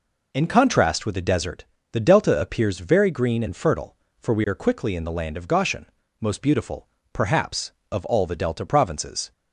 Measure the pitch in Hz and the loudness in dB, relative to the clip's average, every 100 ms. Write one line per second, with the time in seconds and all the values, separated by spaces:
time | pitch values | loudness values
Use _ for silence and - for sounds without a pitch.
0 | _ _ _ 135 165 226 269 - 85 - | _ _ _ -4 2 4 6 4 4 2
1 | 113 92 92 92 85 - - _ _ 117 | -4 -4 0 0 -2 -10 -20 _ _ 0
2 | 107 202 196 82 - - 107 92 90 175 | 6 6 6 0 0 -2 -2 -2 2 2
3 | 202 139 123 117 113 - 165 113 - _ | 2 0 0 0 -4 -2 -2 -2 -6 _
4 | _ _ - 107 104 95 - 254 117 87 | _ _ -2 0 0 0 -2 -2 -4 -4
5 | 82 85 80 78 87 190 196 - - _ | -4 -4 -4 -8 -2 -2 0 -6 -12 _
6 | _ _ 107 101 139 135 - 80 _ _ | _ _ -4 -2 0 0 -2 -12 _ _
7 | _ - 104 147 - - - _ _ 101 | _ -4 0 0 -2 -8 -10 _ _ -8
8 | - 113 87 85 87 80 101 147 101 78 | -2 0 0 -2 -4 -4 0 0 0 -4
9 | - - - _ _ | -8 -10 -12 _ _